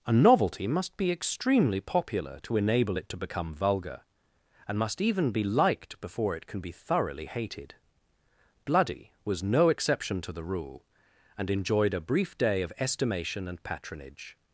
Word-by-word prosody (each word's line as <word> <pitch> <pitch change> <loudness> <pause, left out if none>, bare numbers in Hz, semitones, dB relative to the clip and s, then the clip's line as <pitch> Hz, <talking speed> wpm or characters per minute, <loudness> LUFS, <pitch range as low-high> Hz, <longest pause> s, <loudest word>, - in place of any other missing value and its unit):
A - - -1
novelty 120 - +7
must 185 - -2
be 185 -3 +1
extremely 175 - +2
popular - - -2
to 115 - -1
enable 105 -1 +2
it 95 - -6
to - - -7
become 80 -3 -6
vulgar, 95 +2 -1 0.7
and 100 0 -3
must 110 - -2
even 190 - +2
be 105 0 0
liked 100 - +1
before - - -3
it - - -13
can 95 - -8
be 85 -1 -9
thoroughly - - -2
hated. 110 -11 -8 0.9
"Bloody" - - +1
was 95 -3 -2
no 150 +12 +5
exception 125 - 0
to - - -8
the 85 - -9
rule, 85 -6 -7 0.5
and 100 -1 -4
enjoyed 100 +1 +2
a 90 - -1
brief 180 - -1
day 100 -4 +2
of 90 - -5
estimation 105 -8 -1
and 90 -2 -10
patronage. 70 -2 -10
105 Hz, 160 wpm, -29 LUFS, 90-130 Hz, 0.9 s, novelty